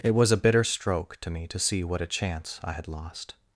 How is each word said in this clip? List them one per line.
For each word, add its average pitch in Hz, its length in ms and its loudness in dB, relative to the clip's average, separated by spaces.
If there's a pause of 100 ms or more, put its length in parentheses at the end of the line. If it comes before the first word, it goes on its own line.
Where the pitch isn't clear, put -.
It 113 120 4
was 113 160 6
a 110 60 6
bitter 113 260 6
stroke - 580 -2
to - 80 -8
me 82 180 -6
to 98 120 -8
see 95 240 0
what 85 180 -2
a 85 60 -4
chance 82 560 -4
I 87 80 -6
had 82 160 -8
lost. 80 480 -12 (200)